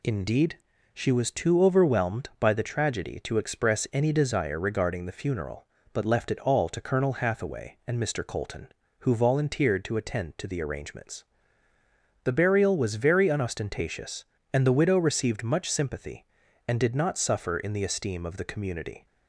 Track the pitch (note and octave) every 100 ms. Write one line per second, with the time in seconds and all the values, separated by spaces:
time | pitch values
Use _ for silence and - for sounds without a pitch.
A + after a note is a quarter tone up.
0 | - G#2 F#2+ A#2+ D#3+ - _ _ _ -
1 | - B2 A#2 - E3 F3 F#3+ F#3 E3+ A2
2 | F2+ A2 - _ A2+ G#2+ G#2+ - D3+ A2+
3 | - - - A2 - - A#2 G#2+ - C3+
4 | D#3 D3+ C3+ G#2+ D2+ D#2 G2 G#2 F2+ F2+
5 | F2 - C#3 A#2+ C2+ A#1 _ _ _ -
6 | G#2 A#2 - G#2+ - C3 E2+ - - C3
7 | C#3 B2 A#2+ A2 E2+ A#1+ - _ - A#2+
8 | G#2+ - - E2 - - - _ _ _
9 | C3 A2+ A#2+ C#3 D3 - C3+ F#2+ - A2+
10 | - A#2+ E2 - - F2 D2+ D2 D2 -
11 | - - _ _ _ _ _ _ _ _
12 | _ _ - B2+ F3+ G3 G3 F#3 A2+ G#2+
13 | C#3 F3+ G3 D3 A#2+ - G#2 - E2 -
14 | - - - _ _ C3+ C3 B2+ E3 F#3+
15 | E3 - B2+ G#2+ A2+ D#3+ - - C#3 -
16 | - A#1+ _ _ _ _ - A#2+ A#2+ B2+
17 | F3 - - G#2+ - E2+ G2+ G#2 F#2+ -
18 | G2+ F2 E2+ F#2 - - G2 E2+ C#2+ -
19 | _ _